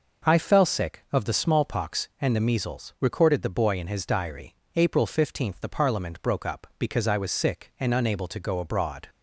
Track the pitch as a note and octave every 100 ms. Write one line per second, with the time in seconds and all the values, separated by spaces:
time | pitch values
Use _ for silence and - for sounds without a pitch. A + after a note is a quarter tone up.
0 | _ _ - E3+ - G3 F3+ - E2+ -
1 | _ C#3 A2 G#2+ - D#3 D3 F#2+ D#2 -
2 | - _ C3+ A2+ A2+ A2+ F2 C2+ - _
3 | B2+ - D#3+ C#3 F#2 F#2 A2 F#2+ F2 G#2
4 | - G#2 F2 C#2 A#1+ _ _ - E3+ D3+
5 | A2 - D3+ - A2+ - C3 - C#3+ G#2+
6 | F2 E2+ B2 G2 F2 D2 - _ A#2 B2
7 | G#2+ G#2 G2 - C#3+ F2+ - _ B2+ A#2+
8 | A#2 G2 F#2 G2+ F#2 F#2 F2 G#2 D#2+ C#2
9 | - _